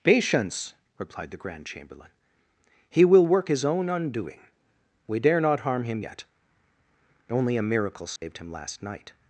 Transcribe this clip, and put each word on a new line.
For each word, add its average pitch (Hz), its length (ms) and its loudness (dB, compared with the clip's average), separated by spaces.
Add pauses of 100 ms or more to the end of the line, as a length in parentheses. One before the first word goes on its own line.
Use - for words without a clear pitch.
"Patience!" 160 680 2 (240)
replied 82 340 -12
the - 60 -14
Grand 80 280 -12
Chamberlain. 69 440 -16 (800)
"He 170 160 6
will 180 200 8
work 185 240 0
his 135 180 0
own 180 240 0
undoing. 139 500 -6 (680)
We 110 120 -4
dare 160 220 4
not 151 200 2
harm 127 220 -2
him 113 180 -6
yet." - 260 -12 (1040)
"Only 123 260 -2
a 110 60 -2
miracle 107 440 -2
saved - 320 -12
him 82 140 -14
last 78 300 -12
night." 101 300 -14 (180)